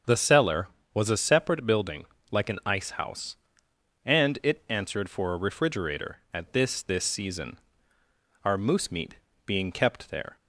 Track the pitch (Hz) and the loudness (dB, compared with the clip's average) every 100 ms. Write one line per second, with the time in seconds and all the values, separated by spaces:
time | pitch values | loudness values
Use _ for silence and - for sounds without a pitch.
0 | - 120 - 147 101 80 92 _ _ 107 | 2 2 8 6 6 0 -4 _ _ -2
1 | 107 107 - 151 160 160 117 110 92 76 | 2 0 4 4 4 -2 2 2 0 -8
2 | - _ _ 104 101 101 104 98 - - | -14 _ _ -2 -2 -4 -2 -2 -4 -8
3 | 78 - - - _ _ _ _ _ _ | -8 -8 -12 -14 _ _ _ _ _ _
4 | 123 156 143 143 143 151 - 107 98 101 | 0 2 2 0 -2 -2 -4 -4 -4 -6
5 | 98 - 92 87 98 - 160 110 82 73 | -6 -2 -2 0 -2 0 -2 -2 -4 -6
6 | - - _ 87 82 123 131 - - 92 | -8 -12 _ -10 -4 0 0 -2 -2 -2
7 | - - 98 90 65 - _ _ _ _ | -2 -4 -6 -6 -10 -12 _ _ _ _
8 | _ _ _ _ 101 98 107 190 - 87 | _ _ _ _ -2 0 2 0 0 -6
9 | - - _ _ - 98 92 - 123 - | -6 -12 _ _ -4 -2 -2 2 0 0
10 | - 78 - - | -10 -8 -10 -14